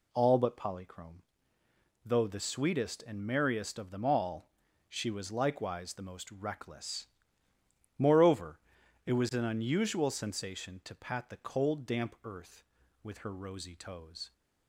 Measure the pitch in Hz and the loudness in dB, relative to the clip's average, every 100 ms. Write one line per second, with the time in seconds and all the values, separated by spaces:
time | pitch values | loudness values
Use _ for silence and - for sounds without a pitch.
0 | _ 123 123 127 120 - 104 90 92 - | _ 4 6 8 4 0 -6 -6 -10 -16
1 | 82 87 _ _ _ _ _ _ _ _ | -16 -18 _ _ _ _ _ _ _ _
2 | 107 117 110 98 - - 151 165 107 - | 2 2 2 -2 -6 0 0 0 -2 -6
3 | 117 104 104 131 143 113 101 - 95 98 | -10 -8 -2 2 2 0 -4 -8 -10 -2
4 | 127 139 92 82 - _ _ _ _ - | 2 2 0 -6 -16 _ _ _ _ -4
5 | 120 101 95 113 139 147 98 87 90 - | -4 -4 -6 0 0 0 -4 -4 -8 -10
6 | 95 90 - 101 104 101 - 76 - - | -10 -10 -14 -8 -8 -8 -14 -12 -8 -10
7 | - _ _ _ _ _ _ _ _ - | -10 _ _ _ _ _ _ _ _ 2
8 | 143 156 170 120 82 78 _ _ _ _ | 6 10 10 8 -2 -14 _ _ _ _
9 | - 123 120 123 117 110 117 175 220 185 | 0 2 2 0 0 0 0 2 2 2
10 | 143 - 107 - 98 92 - 92 - 101 | 0 0 -4 -4 -6 -8 -10 -12 -14 -16
11 | - 123 - 110 - 131 143 151 123 117 | -6 -6 -6 -14 -4 2 2 0 -2 0
12 | 117 - 117 95 82 - _ _ _ _ | -2 -6 -12 -12 -14 -20 _ _ _ _
13 | 107 101 107 95 98 95 87 85 - 87 | -12 -8 -8 -8 -8 -8 -12 -12 -12 -12
14 | 80 87 - _ _ _ | -14 -14 -16 _ _ _